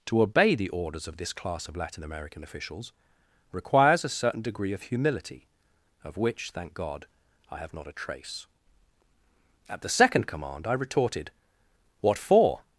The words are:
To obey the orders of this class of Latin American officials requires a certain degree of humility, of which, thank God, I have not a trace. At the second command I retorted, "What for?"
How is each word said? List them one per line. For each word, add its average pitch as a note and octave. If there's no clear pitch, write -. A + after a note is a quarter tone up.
To A2+
obey E3
the G2
orders D#2+
of D#2
this E2+
class -
of D#2+
Latin D#2+
American D2+
officials D#2
requires C#3
a -
certain A2+
degree G#2
of G2
humility, B2
of E2+
which, A2+
thank F2
God, D2
I -
have D#2+
not D#2+
a D2
trace. -
At -
the -
second A#3
command D2
I A#2
retorted, C3
"What G#2
for?" F#3